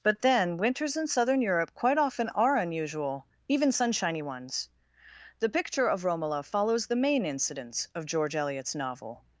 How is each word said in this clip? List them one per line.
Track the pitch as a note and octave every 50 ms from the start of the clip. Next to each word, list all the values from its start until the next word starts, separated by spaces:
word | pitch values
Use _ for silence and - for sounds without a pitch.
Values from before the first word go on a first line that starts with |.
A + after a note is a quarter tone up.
| _
But | G#3+ G#3 -
then, | - C4 C4 A3+ F#3 F3 E3+
winters | E3+ G3 A#3+ C4 - D4+ D4 C#4
in | D#4+ D#4+
Southern | D4+ - C4 A#3+ B3 C4+ C4+ B3
Europe | G3+ F3+ E3+ E3 - _
quite | - - B3 C#4+ D4+
often | D4 C4+ - - A#3 G#3
are | - F#3+ A3+ C4+ C#4+
unusual. | A#3+ F3+ E3+ E3 D#3+ D#3 D3 D3+ D#3 D3 C#3 C#3 - - _ _ _ _
Even | - F3+ A3+ D4 C#4
sunshiny | B3 - B3 A#3 A3 - G3 E3+ E3 D#3 D3
ones. | C#3+ C3 B2+ B2+ C3 - - - _ _ _ _ _ _ _ - - - - - - _
The | _ A3+ A3 -
picture | E4 F4 - - C#4+ B3+
of | - D#3 F#3+ F3+
"Romola" | F3+ E3+ E3 D#3+ D3+ D3+ D3
follows | C#3+ - - G3+ G#3 A3 A3+ A#3 A3+
the | - A#3+ A#3+ C4
main | C#4+ D4 C4+ G3
incidents | D#3 C#3 C3+ - - C#3+ C#3 B2 A#2 A#2 - - - _
of | E3+ D#3
George | D3+ E3 D#3+ D3+ D3 D3+
Eliot's | D#3 D3 C#3+ C#3 C3+ C3 - -
novel. | D3 C#3 C3 B2+ - A#2 A2 A#2+ - _ _ _ _